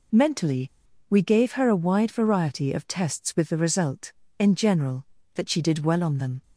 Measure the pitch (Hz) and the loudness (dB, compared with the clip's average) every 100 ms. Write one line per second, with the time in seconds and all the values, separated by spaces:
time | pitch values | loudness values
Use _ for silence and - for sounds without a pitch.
0 | _ 220 302 277 160 127 131 _ _ - | _ 2 4 0 -2 -2 -6 _ _ -20
1 | _ 202 175 214 247 - 262 196 170 196 | _ 0 4 2 2 0 0 2 0 0
2 | 226 - 220 196 156 - 139 143 - 175 | 0 0 0 0 -2 -2 -4 -4 -6 -4
3 | 165 - - - 156 160 165 196 156 127 | -4 -4 -4 -4 -2 -2 0 0 -2 -4
4 | - _ - _ 202 185 220 175 135 131 | -16 _ -20 _ 2 4 2 2 0 -6
5 | - - _ - - 165 160 160 156 170 | -10 -20 _ -10 -4 -2 0 0 0 0
6 | 170 139 131 127 _ | 0 -2 -4 -8 _